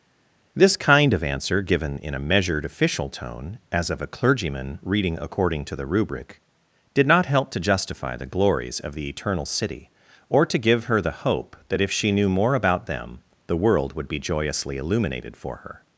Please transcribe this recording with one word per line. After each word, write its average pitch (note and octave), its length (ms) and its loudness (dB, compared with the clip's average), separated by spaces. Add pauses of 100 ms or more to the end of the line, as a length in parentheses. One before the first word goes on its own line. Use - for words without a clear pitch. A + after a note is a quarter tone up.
(560)
This F#3+ 200 6
kind C#3+ 380 6
of D#2 100 0
answer C#2+ 380 -2
given D#2 420 0
in D2 100 -6
a C2 60 -6
measured E2 440 0
official D#2 460 -4
tone, C2 480 -12 (140)
as F2 180 -2
of D2+ 100 -4
a D2 60 -4
clergyman D2+ 800 -2
reading F#2 360 0
according E2 440 -2
to - 120 -8
the C2+ 120 -8
rubric, D2+ 540 -4 (520)
did C#3 140 4
not E3+ 180 4
help C3+ 260 0
to G#2 80 -4
justify E2 560 -2
the C2 120 -10
glories C#2+ 500 0
of D2 160 -8
the D2 160 -6
Eternal E2+ 360 -4
City, - 440 -8 (400)
or C#3+ 160 8
to D#3+ 140 -2
give A2+ 240 4
her A2 180 2
the D#2 220 -4
hope F2+ 320 -2 (140)
that F#2 120 2
if G2 80 2
she G#2+ 220 0
knew G2+ 180 4
more G#2 240 2
about F#2+ 320 0
them A#1+ 340 -10 (280)
the E2+ 80 0
world E2 380 2
would C#2+ 140 -8
be D2+ 120 -6
joyously D2 580 -4
illuminated C#2 580 -4
for B1 220 -12
her. - 260 -20 (140)